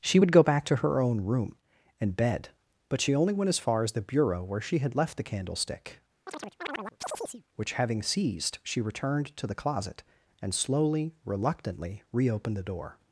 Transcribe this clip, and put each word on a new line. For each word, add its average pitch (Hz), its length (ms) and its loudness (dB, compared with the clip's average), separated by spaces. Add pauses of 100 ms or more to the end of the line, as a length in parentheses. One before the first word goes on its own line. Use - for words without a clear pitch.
She - 180 4
would 185 140 8
go 165 120 10
back 147 220 4
to 143 120 2
her 139 240 2
own 120 200 2
room 107 360 0 (420)
and 98 180 0
bed 120 320 0 (380)
But 135 140 -2
she 139 120 2
only 170 200 4
went 196 160 0
as 170 100 0
far 113 240 2
as 110 80 0
the 113 100 -4
bureau 101 420 0
where 98 180 -4
she 165 180 -2
had 143 160 -2
left 160 220 0
the - 60 -6
candlestick, - 760 -6 (1600)
which - 160 -6
having 117 280 0
seized, 110 600 -2
she - 180 -2
returned 139 540 -2
to - 120 -6
the 101 120 -4
closet - 460 -4 (360)
and - 140 -4
slowly, 156 580 0 (120)
reluctantly 101 760 -4 (100)
reopened 113 420 2
the 98 160 -6
door. 80 280 -8 (120)